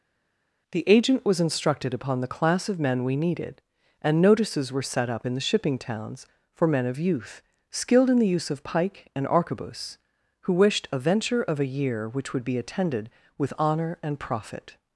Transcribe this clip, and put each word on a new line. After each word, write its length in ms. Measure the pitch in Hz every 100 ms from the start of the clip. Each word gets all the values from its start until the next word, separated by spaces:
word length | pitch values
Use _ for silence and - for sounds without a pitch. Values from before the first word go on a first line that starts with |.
| _ _ _ _ _ _ _
The 120 | 175 -
agent 360 | 226 233 262
was 160 | 208 170
instructed 540 | 165 - 165 139 131
upon 280 | 120 139 127
the 120 | 127
class 360 | - 160 185 -
of 100 | 180
men 240 | 139 127
we 120 | 127
needed 460 | 139 170 160 - - _ _ _ _
and 200 | 143 156
notices 500 | 190 220 214 151 127
were 100 | 131
set 280 | - - 120
up 180 | 113
in 80 | 123
the 140 | 127 -
shipping 300 | - - 127
towns 480 | - 110 110 127 - _ _
for 140 | _ 165
men 180 | 139
of 140 | 123 127
youth, 420 | 180 147 - - _ _ _
skilled 400 | - - 247 262
in 80 | 247
the 100 | 214
use 240 | 175 -
of 140 | 143
pike 440 | - 170 190 - _
and 140 | 139 139
arquebus, 720 | 170 170 - - - - - _ _ _ _
who 120 | -
wished 340 | 180 208 - -
a 60 | 135
venture 460 | 139 214 - 240
of 160 | - 143
a 60 | 139
year 420 | 135 135 113 110
which 260 | 131 -
would 100 | 139
be 140 | 117 123
attended 520 | 117 - 185 120 110 _ _ -
with 160 | 139 -
honor 400 | 156 156 165 -
and 180 | 151 147
profit. 580 | - 113 - - - _ _